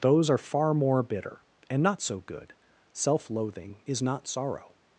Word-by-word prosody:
Those 150 +4 +6
are 130 - +6
far 155 +1 +1
more 135 -3 +4
bitter, 110 -5 -7 0.3
and 135 +3 +2
not 195 -1 +3
so 95 - -3
good. - - -14 0.4
Self 150 0 +1
loathing 110 -1 -6
is 135 -3 -2
not 130 +1 -2
sorrow. 130 +1 -5
130 Hz, 170 wpm, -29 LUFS, 110-150 Hz, 0.4 s, Those